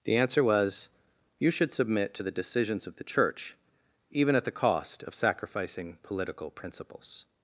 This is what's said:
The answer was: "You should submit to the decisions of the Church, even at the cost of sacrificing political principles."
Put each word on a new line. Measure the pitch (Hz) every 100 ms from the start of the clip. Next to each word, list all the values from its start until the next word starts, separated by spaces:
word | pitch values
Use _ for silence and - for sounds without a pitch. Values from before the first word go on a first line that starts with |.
The | -
answer | 113 127 151
was: | 123 104 101 - - _ _ _ _ _
"You | 156
should | - 156
submit | - 113 107 101
to | -
the | 95
decisions | 90 - 120 107 101 -
of | -
the |
Church, | - - 90 - - - _ _ _ _ _
even | 143 143
at | 135 -
the | -
cost | 120 82 - -
of | -
sacrificing | - 113 90 - 104 92 - 85 87
political | - 95 90 85 78
principles." | - 92 - - - - - - _